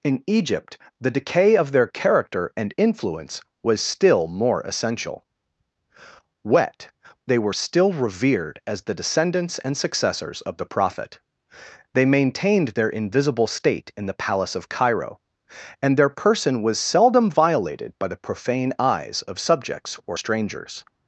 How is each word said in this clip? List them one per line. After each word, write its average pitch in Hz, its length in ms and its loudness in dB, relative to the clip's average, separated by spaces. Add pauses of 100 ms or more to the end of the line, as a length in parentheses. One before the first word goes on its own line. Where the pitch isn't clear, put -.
In 135 220 0
Egypt 165 540 -2 (200)
the 127 120 0
decay 185 440 4
of 147 180 0
their 127 120 6
character 117 720 0
and 104 180 -4
influence 101 640 -2 (220)
was 113 200 2
still 131 440 4
more 95 360 -2
essential. - 640 -6 (1160)
Wet 127 460 0 (380)
they 127 100 2
were 104 160 0
still 180 400 2
revered 107 760 -2
as 104 180 -6
the 104 120 -4
descendants 175 640 -2
and 139 180 -6
successors - 680 -4
of 92 140 -8
the 90 80 -6
prophet; - 540 -4 (760)
they 127 100 4
maintained 139 640 2
their 110 200 -2
invisible 113 600 0
state - 480 -2
in 101 80 -8
the 98 160 -8
palace 95 340 -2
of 90 140 -8
Cairo; 110 500 -2 (640)
and 139 160 4
their 143 100 6
person 139 540 2
was 110 160 0
seldom 226 500 4
violated 147 680 0
by 95 80 -2
the 82 160 -8
profane 127 560 -2
eyes 90 440 -2
of 95 140 -10
subjects - 680 -2
or 87 100 -6
strangers. 107 720 -4 (240)